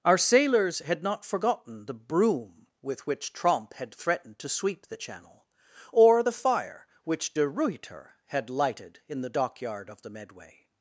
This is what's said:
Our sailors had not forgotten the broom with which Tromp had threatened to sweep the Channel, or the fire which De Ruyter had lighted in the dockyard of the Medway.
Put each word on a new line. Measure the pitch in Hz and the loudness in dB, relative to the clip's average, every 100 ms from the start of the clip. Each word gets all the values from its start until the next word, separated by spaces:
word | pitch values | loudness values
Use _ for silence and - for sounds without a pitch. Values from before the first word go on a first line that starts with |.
Our | 175 180 | 4 4
sailors | - 247 285 240 190 165 | 6 4 4 2 2 -4
had | 139 170 | -4 -4
not | 185 202 | -2 -4
forgotten | - 190 208 220 - 110 | -6 -2 -2 -2 -8 -14
the | 104 | -12
broom | 117 117 165 226 147 107 - _ _ | -14 -4 2 2 2 -6 -20 _ _
with | 135 131 | -8 -6
which | - 139 - | -6 -6 -6
Tromp | - 175 143 110 | 0 2 2 -2
had | - 120 | -12 -12
threatened | - - 170 110 107 | -6 -2 -2 -4 -14
to | 139 | -8
sweep | - 196 180 _ | -4 -4 -6 _
the | 110 | -14
Channel, | - 92 - - _ _ _ - - | -12 -14 -18 -20 _ _ _ -20 -2
or | 233 226 233 | 8 8 8
the | 233 | 2
fire | 226 262 233 95 85 _ _ | 0 0 0 -4 -14 _ _
which | - 160 - | -4 -4 -2
De | 151 147 | 0 0
Ruyter | 175 294 143 - 78 - _ _ | 0 -2 -2 -14 -18 -20 _ _
had | 143 117 | -6 -4
lighted | 131 139 117 90 - _ | -2 -2 -2 -16 -20 _
in | 139 | -8
the | 127 | -4
dockyard | 131 123 - 120 104 98 | -2 -2 -4 -10 -8 -12
of | 104 | -16
the | 107 | -16
Medway. | 107 101 92 80 _ _ _ | -16 -18 -20 -20 _ _ _